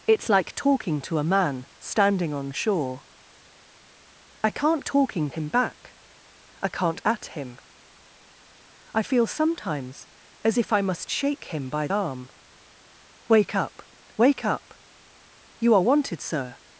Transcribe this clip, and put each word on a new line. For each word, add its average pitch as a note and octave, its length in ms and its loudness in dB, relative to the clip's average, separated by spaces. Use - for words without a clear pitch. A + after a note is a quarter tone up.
It's - 220 2
like F#3+ 260 2
talking A#3+ 460 0
to D#3+ 180 -2
a D3 40 0
man D#3 440 0
standing G3 560 0
on C#3 180 -4
shore. C#3 540 -2
I A3 60 2
can't D#4 340 0
talking B3 480 0
him D#3 160 -6
back. - 480 -4
I - 60 -2
can't E3 380 -2
at - 300 -2
him. B2+ 240 -10
I A3 80 2
feel A#3+ 240 2
sometimes D#3+ 800 -4
as A3 140 2
if A#3 160 0
I G3+ 80 2
must F#3+ 280 -4
shake - 360 -4
him C3+ 240 -6
by D3+ 200 -4
arm: C#3 400 -4
"Wake G#3+ 280 4
up! - 260 -2
Wake B3+ 280 4
up! E3+ 300 -4
You A#3 140 4
are G3 80 6
wanted, B3 400 0
sir B2+ 400 -6